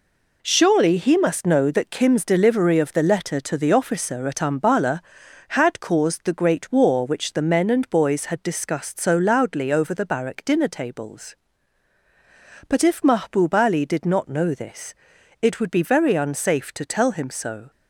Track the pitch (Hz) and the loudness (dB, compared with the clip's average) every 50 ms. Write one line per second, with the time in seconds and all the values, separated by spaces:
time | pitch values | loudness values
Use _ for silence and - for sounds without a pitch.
0 | _ _ _ _ _ _ _ _ _ - - - 330 381 440 381 220 165 175 185 | _ _ _ _ _ _ _ _ _ -2 2 4 4 6 6 6 4 4 2 2
1 | - 247 311 392 359 220 - - - 175 165 143 139 143 147 160 - _ - - | 2 2 2 2 2 0 -2 -2 0 2 2 4 2 2 0 -2 -4 _ -2 0
2 | 254 262 254 220 - - 190 180 196 226 233 220 175 175 165 160 151 - _ 170 | 2 4 4 2 2 0 2 4 4 2 2 2 2 2 2 2 0 0 _ 0
3 | 151 175 208 185 - - 156 139 - - 170 143 151 147 190 254 254 - 240 170 | 2 2 0 0 -2 -6 -8 -6 -4 -6 -4 -2 0 2 2 2 2 -2 -6 -6
4 | - - 131 123 127 139 135 - 160 147 143 135 - 226 269 233 147 123 143 175 | -6 -8 -6 -6 -6 -6 -4 -4 -4 -4 -2 0 0 2 2 2 0 0 -2 -4
5 | _ _ - - - - - - - _ - 269 302 349 - - - - 180 156 | _ _ -20 -20 -20 -20 -20 -20 -16 _ 0 2 2 2 0 -2 -4 0 0 2
6 | 151 160 165 - _ 185 165 - 175 170 165 - - - - 262 262 170 131 127 | 2 0 -2 -4 _ -6 -4 0 0 0 0 0 -4 -2 2 2 4 4 2 0
7 | 123 127 151 - - - _ 160 151 165 170 170 180 208 240 262 254 _ - 165 | -2 -4 -4 -4 -6 -6 _ -2 0 2 2 2 2 2 0 -2 -2 _ 0 2
8 | 151 143 143 147 - - 170 - _ 180 170 - - - 165 143 - - - - | 2 2 0 -2 -4 -8 -10 -6 _ -8 -6 -6 -6 -8 -8 -8 -8 -12 -12 -4
9 | - 185 170 175 180 208 233 262 262 - - 147 135 131 143 156 156 - 185 175 | -2 0 0 2 2 2 2 2 0 0 -2 -4 -2 0 0 0 0 -2 -4 -6
10 | 202 - 151 127 127 131 131 - _ - 294 339 302 - - - 131 120 120 - | -4 -4 -4 -4 -4 -8 -10 -8 _ -2 0 0 0 -2 -4 -8 -10 -10 -8 -12
11 | 113 110 101 104 - - - _ _ _ _ _ _ _ _ _ _ _ _ _ | -14 -14 -14 -18 -20 -20 -20 _ _ _ _ _ _ _ _ _ _ _ _ _
12 | _ _ _ _ _ _ _ - - - - - - _ 277 262 - 339 339 - | _ _ _ _ _ _ _ -20 -20 -20 -20 -20 -4 _ 0 2 2 2 2 2
13 | - 285 254 208 - - - 202 180 160 - 196 233 226 180 151 143 143 170 151 | 2 2 2 2 -2 -2 0 0 2 4 4 2 4 4 2 0 0 -2 -2 -2
14 | - 175 185 196 - - 135 147 170 175 139 - 113 107 - - - - - _ | 0 0 0 0 -2 -2 -4 -2 -2 -2 -2 -6 -10 -14 -14 -16 -18 -18 -18 _
15 | _ _ _ _ _ _ _ _ - 233 - - 220 190 - 180 160 - 254 294 | _ _ _ _ _ _ _ _ 0 0 0 0 -6 -2 0 -2 0 2 2 2
16 | 339 294 196 156 143 143 143 - - 190 165 139 - - _ - 147 _ - 208 | 2 2 2 0 0 -2 -4 -4 -2 0 -2 -2 -2 -8 _ -12 -10 _ -2 0
17 | 240 262 202 165 139 131 - - - 120 110 107 110 139 _ _ _ | 0 0 0 -4 -8 -8 -8 -10 -8 -8 -10 -10 -14 -20 _ _ _